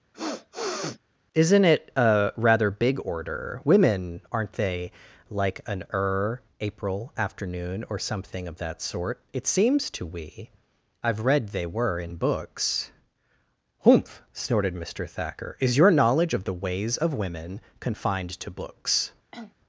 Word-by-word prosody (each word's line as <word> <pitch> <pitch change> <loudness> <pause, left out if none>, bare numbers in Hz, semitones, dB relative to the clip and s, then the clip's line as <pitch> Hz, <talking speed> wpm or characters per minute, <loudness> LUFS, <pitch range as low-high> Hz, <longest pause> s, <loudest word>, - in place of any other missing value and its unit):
"Isn't 185 +5 +7
it 160 -3 +4
a 110 -5 +4
rather 115 -2 +5
big 120 +7 +1
order? 80 -1 -6
Women 90 -4 +4
aren't 110 -3 -2
they 90 -5 -2 0.4
like 100 -2 -2
an 100 -5 -5
er 100 +5 0 0.2
April 105 +2 -5
afternoon 95 -1 -4
or 100 - -3
something 95 -4 -5
of 80 - -11
that 80 -2 -7
sort? - - -4
It - - -5
seems 260 +9 +3
to 90 - -7
we 80 -2 -11 0.5
I've 115 -2 0
read 125 -3 +2
they 85 - -3
were 110 -1 -1
in 85 0 -7
books." - - -1 0.9
"Humph," - - +6
snorted 95 -4 0
Mister 85 -1 -7
Thacker. - - -7
"Is 125 -1 +2
your 180 +7 +9
knowledge 155 +3 +4
of 95 - -1
the 95 -1 -4
ways 100 +5 -1
of 165 0 0
women 95 - -5 0.2
confined 95 -6 -3
to 90 - -8
books?" - - -1
100 Hz, 135 wpm, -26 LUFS, 90-120 Hz, 0.9 s, your